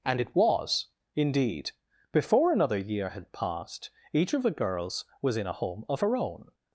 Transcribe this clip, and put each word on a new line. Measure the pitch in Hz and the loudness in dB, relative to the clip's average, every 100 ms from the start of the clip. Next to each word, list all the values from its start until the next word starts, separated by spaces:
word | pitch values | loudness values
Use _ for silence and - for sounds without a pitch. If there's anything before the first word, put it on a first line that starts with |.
And | 135 127 | 0 0
it | 120 | 0
was. | 170 220 127 - - - _ _ | 2 2 2 -2 -4 -4 _ _
Indeed, | - 147 139 123 78 - _ _ _ _ | -2 2 2 0 -2 -8 _ _ _ _
before | 156 - 226 339 | -2 4 4 6
another | 269 139 101 | 4 2 0
year | 98 104 95 | -2 -2 -2
had | 95 - | -6 -14
passed, | - 95 85 - - - _ - | -4 -4 -4 -8 -14 -16 _ -4
each | 151 185 | 0 0
of | 285 | 2
the | 254 | 0
girls | - 104 90 87 - - _ | 0 -2 0 -4 -6 -12 _
was | 135 113 | -2 0
in | 95 | -4
a | |
home | - 95 92 - | -4 -6 -6 -6
of | 143 | -2
her | 208 247 | 0 0
own. | 120 85 - _ _ | -4 -6 -18 _ _